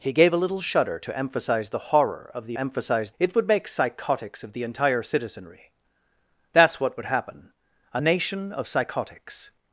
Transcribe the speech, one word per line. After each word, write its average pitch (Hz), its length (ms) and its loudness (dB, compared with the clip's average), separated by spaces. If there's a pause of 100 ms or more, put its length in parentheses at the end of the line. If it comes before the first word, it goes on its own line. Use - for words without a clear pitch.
He 135 120 -4
gave 160 200 8
a 175 40 2
little 185 240 -2
shudder 113 360 0
to - 180 -8
emphasize 123 540 -2
the - 80 -6
horror 107 560 2
of 113 140 -10
the 117 100 -6
emphasize. 123 600 -2
"It 180 160 0
would 220 120 2
make 208 220 2
psychotics - 720 -2
of 107 100 -12
the 120 100 -6
entire 120 400 0
citizenry! 101 720 -6 (800)
That's 160 280 6
what 131 160 -2
would 110 80 -10
happen - 480 -6 (400)
a 127 80 -2
nation 185 540 0
of 131 160 -4
psychotics!" - 840 -4 (220)